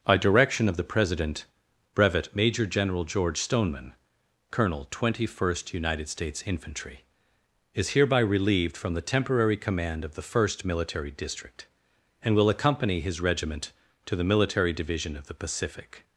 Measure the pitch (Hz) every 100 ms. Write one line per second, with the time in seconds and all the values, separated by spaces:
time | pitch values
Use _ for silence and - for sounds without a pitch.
0 | - 98 101 104 135 - 110 87 - 110
1 | 98 85 78 76 - _ _ _ _ -
2 | 101 85 - 101 113 107 104 104 98 90
3 | 80 104 87 80 - 123 98 67 62 -
4 | _ _ _ _ _ - 104 73 69 -
5 | 117 113 113 - 90 87 - 92 82 78
6 | 78 - 80 - - 85 - 76 - -
7 | _ _ _ _ _ _ _ - 92 139
8 | 135 131 110 101 101 95 85 - 98 85
9 | - 135 127 127 110 104 - 92 85 80
10 | 78 - - 120 104 - 92 85 82 80
11 | 73 71 76 - - - - _ _ _
12 | _ _ 120 107 104 104 147 139 110 90
13 | 92 80 87 85 76 73 - _ _ _
14 | - 92 90 107 98 104 90 85 82 80
15 | 85 73 - 80 82 - 90 - - -
16 | _